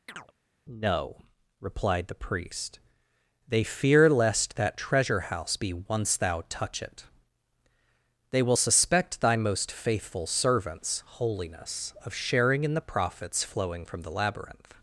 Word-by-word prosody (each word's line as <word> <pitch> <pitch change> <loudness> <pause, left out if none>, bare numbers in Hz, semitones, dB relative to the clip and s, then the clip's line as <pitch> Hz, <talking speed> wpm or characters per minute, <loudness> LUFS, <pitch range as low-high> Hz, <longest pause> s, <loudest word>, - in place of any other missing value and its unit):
"No," 110 -3 -3 0.4
replied 90 -1 -2
the - - -13
priest. - - -6 0.7
"They 110 -1 +2
fear 150 +6 +6
lest 115 -6 +3
that - - -1
treasure 135 -3 0
house - - -2
be 90 - -3
once 105 +3 0
thou 85 -2 -2
touch - - -6
it. - - -13 1.3
They 130 - +3
will 125 -1 +3
suspect 120 +9 +5
thy 115 0 +4
most 105 -4 -1
faithful 110 -7 -4
servants, 125 +4 0
holiness, 90 -8 -6
of - - -10
sharing 135 +5 +2
in 155 0 -1
the 160 - -1
profits - - -2
flowing 85 -3 -6
from 80 - -12
the 80 - -11
labyrinth. 105 +1 -5
110 Hz, 130 wpm, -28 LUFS, 95-125 Hz, 1.3 s, fear